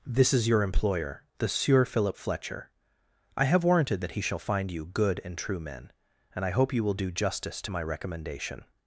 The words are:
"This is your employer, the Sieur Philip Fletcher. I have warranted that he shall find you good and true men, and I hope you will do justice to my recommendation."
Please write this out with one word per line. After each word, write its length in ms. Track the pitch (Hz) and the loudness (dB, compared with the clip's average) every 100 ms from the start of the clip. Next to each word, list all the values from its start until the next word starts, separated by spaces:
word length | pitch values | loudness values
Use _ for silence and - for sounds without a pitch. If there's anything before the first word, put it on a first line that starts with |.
"This 280 | - 120 131 | -2 4 4
is 140 | 131 113 | 4 4
your 160 | 107 | 2
employer, 600 | 101 - 104 92 73 - _ _ | 6 4 4 0 -2 -8 _ _
the 100 | 107 | -4
Sieur 380 | - - 135 | -2 4 4
Philip 320 | 123 117 101 - | 4 0 0 -2
Fletcher. 560 | - 85 - - - _ _ _ _ _ _ - | -4 -4 -6 -10 -12 _ _ _ _ _ _ -4
I 80 | |
have 200 | 135 175 | 2 2
warranted 360 | 170 175 143 95 | 4 2 2 -2
that 100 | 90 | -2
he 100 | - | -4
shall 180 | - 90 | -4 -4
find 320 | - 101 98 | -2 -2 -2
you 140 | 85 80 | -6 -4
good 340 | 101 104 87 | 0 2 0
and 140 | 92 85 | -6 -8
true 220 | - 92 | -6 -6
men, 320 | 78 65 62 _ _ _ _ | -6 -12 -16 _ _ _ _
and 120 | 90 95 | -4 -2
I 60 | |
hope 200 | 95 131 | 2 2
you 120 | 123 | 2
will 100 | 104 | 0
do 180 | 95 95 | 0 -2
justice 500 | 90 98 - - - | -2 -2 -2 -8 -8
to 80 | - | -6
my 120 | 90 | -4
recommendation." 840 | 80 78 95 85 78 71 - 67 - _ | -4 -4 -6 -6 -8 -6 -8 -8 -14 _